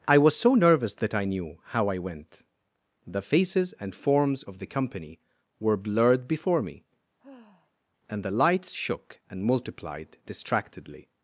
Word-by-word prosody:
I 145 -1 +8
was 150 +1 +7
so 245 +2 +5
nervous 160 - +5
that 110 -1 -3
I 105 -2 0
knew 90 -4 -5
how 115 -4 0
I 95 -2 -1
went. 85 -4 -10 0.6
The 100 +3 -5
faces 180 - +1
and 100 -2 -8
forms 140 +3 +1
of 95 -1 -14
the - - -9
company 120 - -6 0.4
were 110 -1 +1
blurred 115 +5 +2
before 165 +2 0
me, - - -10 1.3
and 105 -2 -6
the 100 - -4
lights 180 - +2
shook - - -6
and 95 +1 -8
multiplied 105 - -4
distractedly. - - -5
115 Hz, 150 wpm, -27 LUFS, 95-150 Hz, 1.3 s, I